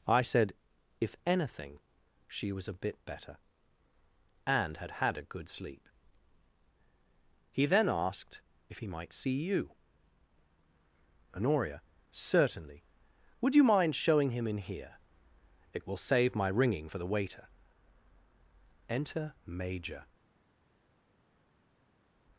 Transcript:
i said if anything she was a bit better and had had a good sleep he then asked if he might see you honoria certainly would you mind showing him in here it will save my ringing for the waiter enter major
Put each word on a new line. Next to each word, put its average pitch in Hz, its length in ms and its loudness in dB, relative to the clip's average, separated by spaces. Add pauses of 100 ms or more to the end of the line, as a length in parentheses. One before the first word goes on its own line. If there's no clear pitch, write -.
i 117 140 6
said 117 320 2 (460)
if - 160 -2 (100)
anything 135 540 -2 (480)
she - 240 -6
was 95 160 -6
a 101 60 -6
bit 104 320 -6
better 73 320 -12 (1080)
and 107 300 0
had 87 140 -10
had 113 260 -2
a 73 140 -12
good 85 160 -8
sleep 76 400 -12 (1600)
he 139 140 2
then 190 220 4
asked 90 540 -2 (280)
if - 100 -14
he 113 80 -6
might 87 260 -8
see 131 300 -2
you 175 300 -4 (1600)
honoria 101 460 0 (300)
certainly 85 720 0 (580)
would 262 140 2
you 294 80 10
mind 190 320 6
showing 147 360 4
him 117 160 -2
in 107 100 -2
here 87 380 -8 (800)
it - 120 -6
will 98 160 -4
save 127 340 2
my 101 120 2
ringing 95 420 2
for 90 120 -8
the 90 140 -4
waiter 104 360 -4 (1400)
enter 151 460 -4 (100)
major 90 640 -8 (2250)